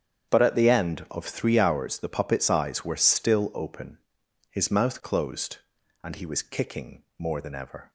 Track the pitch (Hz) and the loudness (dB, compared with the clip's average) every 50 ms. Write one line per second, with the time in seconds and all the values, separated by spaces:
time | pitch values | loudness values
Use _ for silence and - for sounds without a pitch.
0 | _ _ _ _ _ _ - 113 120 117 - 120 117 117 123 113 92 85 82 - | _ _ _ _ _ _ 6 6 6 6 4 6 6 6 6 6 4 0 -2 -4
1 | - - - - - - - - - 113 117 113 101 87 78 69 65 64 - - | -8 -8 -8 -8 -8 -8 -10 -2 2 4 4 6 6 4 2 0 -2 -6 -6 -8
2 | - 85 - - 104 - 117 - - - 98 80 73 71 67 - - 82 80 - | -8 -6 -2 -4 0 0 0 0 2 2 2 2 0 -2 -6 -6 -6 -6 -4 0
3 | - - - - - 113 110 104 104 98 - - 80 - - - 65 71 76 _ | 2 2 2 2 2 2 2 2 2 -2 -4 -6 -8 -8 -8 -12 -14 -14 -14 _
4 | _ _ _ _ _ _ _ _ _ _ _ 101 87 - 104 101 113 131 - - | _ _ _ _ _ _ _ _ _ _ _ -4 -2 0 0 0 0 0 -4 -8
5 | - - 104 90 76 65 65 - - - - - _ _ _ _ _ _ _ _ | -6 -2 0 0 0 -2 -6 -10 -10 -10 -12 -18 _ _ _ _ _ _ _ _
6 | - 85 80 - 90 78 76 - - _ - - 131 - - - 65 - - 71 | -12 -12 -10 -8 -8 -6 -6 -6 -6 _ -4 -4 -4 -4 -6 -12 -10 -12 -18 -20
7 | _ _ _ _ 82 82 78 73 71 76 71 69 65 - - 71 - _ | _ _ _ _ -4 -4 -4 -4 -6 -8 -10 -10 -10 -10 -12 -18 -16 _